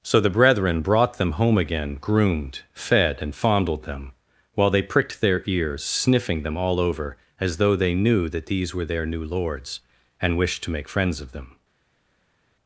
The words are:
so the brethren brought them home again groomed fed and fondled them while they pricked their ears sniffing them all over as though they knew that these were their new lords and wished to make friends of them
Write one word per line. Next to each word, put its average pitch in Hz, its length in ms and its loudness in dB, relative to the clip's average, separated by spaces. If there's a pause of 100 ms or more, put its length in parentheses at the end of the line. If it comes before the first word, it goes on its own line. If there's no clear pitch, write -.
so - 160 2
the 101 120 2
brethren 98 500 4
brought 110 380 2
them 90 140 0
home 110 260 2
again 76 420 -4
groomed 92 600 0 (120)
fed 87 480 0
and 76 140 -6
fondled 95 480 0
them 69 300 -10 (420)
while 101 160 4
they 98 100 4
pricked - 400 -2
their 92 240 2
ears 85 400 -2
sniffing 117 560 0
them 76 160 -4
all 90 220 0
over 78 380 -2 (220)
as 90 180 -2
though 101 180 4
they 90 180 0
knew 98 360 2
that 82 180 -6
these 90 260 -2
were 87 120 -2
their 82 200 -4
new 82 180 -4
lords 80 580 -6 (380)
and 85 200 0
wished 90 240 0
to - 80 -6
make 76 180 -6
friends 90 320 -2
of 69 100 -14
them - 280 -16 (1080)